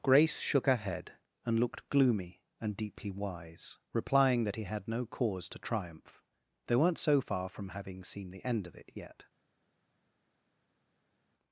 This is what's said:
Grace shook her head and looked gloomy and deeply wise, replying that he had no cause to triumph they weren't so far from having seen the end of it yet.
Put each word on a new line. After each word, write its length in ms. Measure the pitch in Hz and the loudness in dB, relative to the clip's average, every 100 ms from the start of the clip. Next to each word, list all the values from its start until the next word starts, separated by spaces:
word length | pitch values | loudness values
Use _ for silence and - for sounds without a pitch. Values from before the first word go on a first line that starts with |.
Grace 380 | - 135 160 - | 8 6 6 2
shook 260 | - 139 | 2 2
her 120 | 135 123 | 2 0
head 360 | 101 85 90 - _ _ | 0 -4 -6 -20 _ _
and 140 | - 113 | 0 2
looked 300 | 120 - _ | 2 -2 _
gloomy 540 | 139 131 107 87 - _ _ | 4 4 2 -4 -14 _ _
and 160 | 110 | -6
deeply 360 | 101 107 - 101 | -4 -6 -6 -8
wise, 680 | 98 101 87 82 82 - - _ | -4 -6 -6 -10 -12 -14 -14 _
replying 500 | 117 - 135 135 123 | -4 2 4 6 4
that 120 | 107 | 0
he 80 | 113 | -2
had 240 | 95 104 98 | -4 -4 -4
no 180 | 113 | -4
cause 420 | 120 - 117 95 - | -4 0 0 0 -6
to 100 | - | -10
triumph 640 | - 110 90 80 - - _ _ _ _ - | -4 -4 -4 -12 -18 -20 _ _ _ _ 0
they 60 | 123 | 4
weren't 240 | 165 165 | 4 2
so 200 | - 143 | 2 2
far 300 | - 95 92 | 2 -4 -4
from 220 | - 95 | -6 -8
having 340 | 101 98 92 | -6 -8 -8
seen 240 | 92 104 92 | -8 -8 -8
the 160 | 92 | -6
end 220 | 123 117 85 | -2 -2 -2
of 100 | - | -12
it 160 | - | -12
yet. 300 | - - - - _ _ _ _ _ _ _ _ _ _ _ _ _ _ _ _ _ _ _ _ _ _ | -12 -12 -14 -20 _ _ _ _ _ _ _ _ _ _ _ _ _ _ _ _ _ _ _ _ _ _